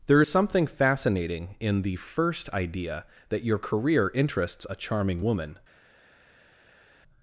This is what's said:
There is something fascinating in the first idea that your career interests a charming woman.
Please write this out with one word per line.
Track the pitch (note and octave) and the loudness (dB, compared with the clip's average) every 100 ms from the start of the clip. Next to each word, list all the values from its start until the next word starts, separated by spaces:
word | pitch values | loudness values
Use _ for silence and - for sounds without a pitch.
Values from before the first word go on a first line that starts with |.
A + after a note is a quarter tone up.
| - | 6
There | C#3+ | 4
is | D3+ | 6
something | F#3 G3+ F#3+ | 4 2 2
fascinating | D#3 - C3+ C3+ B2+ F#2+ E2+ E2+ F2+ G#2 | 0 2 2 2 0 0 -2 -6 -8 -6
in | A2 G2+ | 0 0
the | F#2+ F2+ | 0 -6
first | - - E3+ E3 - | -6 -2 0 -2 -4
idea | G2 F2+ F#2 E2+ D#2 - - _ | -4 -4 -4 -6 -8 -12 -20 _
that | G#2 | -4
your | A#2 G#2 | 0 -2
career | - G#2+ C3+ D3+ F#2+ | 0 0 2 2 2
interests | B2+ D3 - F2 - - | 2 0 0 -2 -6 -10
a | |
charming | F#2+ - A2 G2 F2 | -10 -4 0 0 0
woman. | G#2+ G#2 D2+ - _ _ _ _ _ _ _ _ _ _ _ _ _ _ _ _ | -2 -2 -4 -12 _ _ _ _ _ _ _ _ _ _ _ _ _ _ _ _